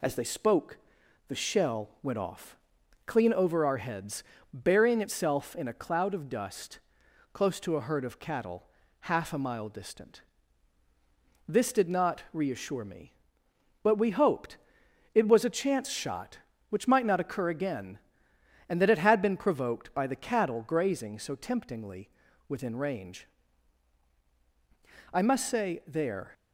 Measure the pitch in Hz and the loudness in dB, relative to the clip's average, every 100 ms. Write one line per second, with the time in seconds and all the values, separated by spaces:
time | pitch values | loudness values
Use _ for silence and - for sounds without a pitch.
0 | 131 - 117 - 214 180 - - _ _ | -2 -4 -6 0 4 4 2 -20 _ _
1 | _ _ _ 135 - 214 156 113 104 _ | _ _ _ -6 0 2 2 -2 -8 _
2 | 139 110 90 87 - - _ _ _ _ | -6 -4 -4 -8 -20 -20 _ _ _ _
3 | - 226 226 196 185 165 147 131 120 101 | 0 4 4 4 2 2 0 0 -6 -8
4 | 101 - - - _ 131 170 196 233 233 | -10 -12 -14 -20 _ -2 4 6 6 4
5 | 202 - 165 143 - - 131 - - 170 | -2 -2 0 0 -4 -8 -8 -8 -4 -2
6 | 196 190 139 123 98 - - - _ _ | 0 -4 -6 -6 -6 -10 -16 -18 _ _
7 | _ _ _ - 196 - - 156 120 151 | _ _ _ 0 0 0 -2 -4 -2 -4
8 | 127 - - 143 98 90 - _ _ _ | -4 -10 -6 -6 -6 -12 -14 _ _ _
9 | - 170 165 147 135 117 107 104 95 - | -2 -2 0 -4 -4 -4 -8 -10 -14 -16
10 | - - _ _ _ _ _ _ _ _ | -18 -20 _ _ _ _ _ _ _ _
11 | _ _ _ _ - 180 247 220 175 180 | _ _ _ _ 2 2 4 2 2 2
12 | 180 165 - 160 143 120 - 131 101 98 | 0 -2 -10 -4 -2 -4 -6 -8 -8 -14
13 | 76 _ _ _ _ _ _ _ 214 214 | -20 _ _ _ _ _ _ _ 2 4
14 | 233 185 285 139 - - _ _ _ _ | 2 4 4 4 -8 -20 _ _ _ _
15 | _ 220 214 226 247 - 277 269 262 - | _ 4 8 6 6 -2 0 0 -2 -6
16 | 135 90 - - _ _ _ 208 - 262 | -4 -6 -8 -20 _ _ _ -2 4 4
17 | 233 185 - - 175 160 190 131 95 101 | 4 0 0 -2 -2 -2 -4 -4 -8 -16
18 | _ _ _ _ _ _ - 170 190 214 | _ _ _ _ _ _ -6 2 4 6
19 | 202 220 202 185 202 143 123 117 - - | 6 6 4 0 -2 0 -2 -4 -4 -4
20 | 135 131 - 240 170 117 113 165 190 170 | -4 -6 -2 0 0 -2 -2 0 0 -2
21 | 107 107 - 139 - 247 - 117 104 92 | -6 -10 -10 -10 -4 -4 -4 -10 -10 -12
22 | 101 _ _ _ _ 135 127 117 143 120 | -14 _ _ _ _ -6 -6 -4 -4 -4
23 | 92 90 - _ _ _ _ _ _ _ | -10 -16 -20 _ _ _ _ _ _ _
24 | _ _ _ _ _ _ _ _ _ - | _ _ _ _ _ _ _ _ _ -20
25 | - 180 214 269 - 233 196 170 - 151 | -4 0 2 2 0 -2 -2 -4 -6 -2
26 | 139 98 92 - _ | -2 -4 -8 -18 _